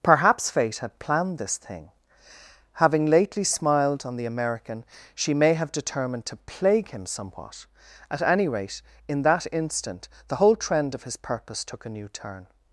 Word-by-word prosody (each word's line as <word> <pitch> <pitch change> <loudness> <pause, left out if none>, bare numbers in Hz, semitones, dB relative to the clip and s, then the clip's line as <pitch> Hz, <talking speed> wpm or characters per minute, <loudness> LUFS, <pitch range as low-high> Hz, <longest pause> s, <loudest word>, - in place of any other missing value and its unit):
Perhaps - - +6
Fate 110 -1 -1
had 120 - -10
planned 170 +4 -1
this 95 - -3
thing - - -15 0.8
having 155 -1 +4
lately 175 +6 +4
smiled 145 -5 +2
on 125 -1 -7
the 120 0 -6
American, 115 -1 -5 0.3
she 150 - 0
may 155 +2 +6
have 165 -2 -4
determined 130 -6 -4
to 110 - -8
plague 195 - +1
him 95 - -12
somewhat. 95 0 -10 0.4
At - - -5
any 180 +3 +4
rate, 95 - -5 0.3
in 145 -2 -2
that 160 +4 +4
instant 155 - -4 0.2
the - - -3
whole 210 +4 +7
trend 150 -9 -1
of - - -11
his 125 - -8
purpose - - -7
took - - -14
a 115 -2 -10
new 105 -1 -11
turn. 100 -2 -13
145 Hz, 170 wpm, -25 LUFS, 115-160 Hz, 0.8 s, whole